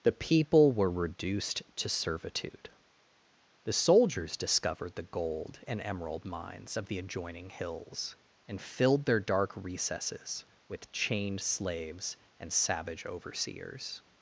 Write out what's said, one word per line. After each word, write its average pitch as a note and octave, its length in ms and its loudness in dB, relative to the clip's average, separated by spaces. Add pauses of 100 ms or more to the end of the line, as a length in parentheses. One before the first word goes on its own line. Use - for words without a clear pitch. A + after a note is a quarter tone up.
The A#2 80 6
people D#3 600 6
were G2+ 180 4
reduced F2+ 720 -2 (140)
to - 120 -4
servitude. - 800 -4 (960)
The A2 80 0
soldiers E3+ 600 4
discovered - 600 -2
the E2 80 -6
gold D#2+ 640 -4
and A2 140 -4
emerald E2 440 -6
mines F#2 540 -8
of G2+ 80 -4
the G2 120 -6
adjoining F2+ 520 -8
hills, - 680 -8 (320)
and G2 140 -6
filled C3+ 440 4
their A2+ 140 4
dark G2 360 2
recesses - 920 -6 (220)
with - 240 -10
chained G2+ 500 -2
slaves E2+ 720 -4 (240)
and D#2+ 140 -8
savage E2 540 -2
overseers. - 960 -8 (200)